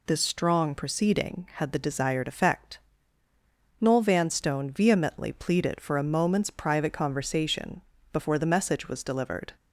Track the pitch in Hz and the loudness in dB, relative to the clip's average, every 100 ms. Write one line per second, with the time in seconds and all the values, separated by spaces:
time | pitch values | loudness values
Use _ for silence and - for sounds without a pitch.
0 | - 156 - - 175 170 156 143 147 - | 0 0 0 0 2 2 0 -4 -6 0
1 | 208 180 - - 175 - 147 139 147 - | 2 2 -2 -8 -12 -8 -4 -2 -4 -2
2 | 131 131 127 - 180 - _ - _ _ | 0 0 -4 2 2 2 _ -20 _ _
3 | _ _ _ _ _ _ _ _ 220 233 | _ _ _ _ _ _ _ _ 4 4
4 | 214 180 165 - 160 139 139 139 220 202 | 6 4 2 -2 -2 -4 -4 2 4 4
5 | 156 - 113 - - 175 156 - - 143 | 2 -2 -8 -6 0 2 2 -4 -2 -2
6 | 147 160 170 190 202 - 160 151 147 - | 0 0 2 0 -2 -4 -2 0 0 -2
7 | 151 139 - 165 156 - - 180 _ _ | -2 -2 -2 -2 -2 -4 -6 -14 _ _
8 | _ 156 156 151 160 175 - 147 - 131 | _ -4 0 0 2 2 2 -2 -2 -8
9 | - 131 127 87 - - _ | -4 -4 -4 -6 -10 -18 _